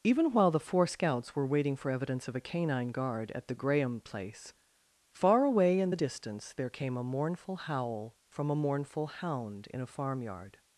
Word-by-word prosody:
Even 280 Hz, +7 st, +5 dB
while 200 Hz, -6 st, +8 dB
the 160 Hz, -2 st, +2 dB
four 180 Hz, +2 st, +3 dB
scouts 165 Hz, -9 st, -1 dB
were 140 Hz, -2 st, +1 dB
waiting 145 Hz, 0 st, +2 dB
for 135 Hz, 0 st, -3 dB
evidence 130 Hz, 0 st, -3 dB
of 130 Hz, -, -8 dB
a 130 Hz, -, -3 dB
canine 135 Hz, -7 st, -1 dB
guard 120 Hz, -4 st, -3 dB
at 125 Hz, +1 st, -9 dB
the 125 Hz, -, -3 dB
Graham 135 Hz, -2 st, +1 dB
place, 100 Hz, 0 st, -11 dB, 0.6 s
far 210 Hz, +8 st, +6 dB
away 190 Hz, -9 st, +6 dB
in 185 Hz, -1 st, +2 dB
the 185 Hz, -, +1 dB
distance 120 Hz, -, -4 dB
there 130 Hz, -3 st, -4 dB
came 130 Hz, -2 st, -4 dB
a 125 Hz, -, -4 dB
mournful 155 Hz, +9 st, -3 dB
howl 120 Hz, -, -5 dB
from 145 Hz, 0 st, -3 dB
a 145 Hz, -, +1 dB
mournful 145 Hz, +1 st, -1 dB
hound 120 Hz, -, -6 dB
in 130 Hz, -, -8 dB
a 125 Hz, -, -5 dB
farmyard. 120 Hz, -9 st, -6 dB
135 Hz, 190 wpm, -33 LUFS, 125-165 Hz, 0.6 s, while